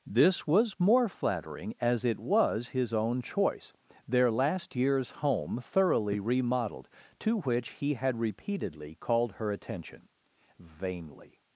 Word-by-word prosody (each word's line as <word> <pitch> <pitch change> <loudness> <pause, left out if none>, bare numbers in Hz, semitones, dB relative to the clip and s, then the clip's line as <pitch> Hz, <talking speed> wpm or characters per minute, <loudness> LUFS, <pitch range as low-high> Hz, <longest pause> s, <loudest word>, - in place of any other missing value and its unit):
This 185 -2 +4
was 200 +5 +3
more 235 +7 +5
flattering 190 - -4
as 120 -1 +1
it 115 -3 +1
was 120 +3 +1
his 125 -3 -1
own 115 +3 0
choice, - - -1 0.4
their 125 0 +4
last 150 +10 -1
year's 130 0 +1
home 140 -4 -1
thoroughly 115 - +2
remodeled, 120 - -1 0.3
to 220 -1 0
which 120 -5 -1
he 145 +1 -2
had 130 -2 -1
repeatedly 95 - -4
called 115 +1 0
her 105 -1 -3
attention, 100 - -8 0.5
vainly. 85 -1 -9
120 Hz, 130 wpm, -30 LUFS, 110-145 Hz, 0.5 s, more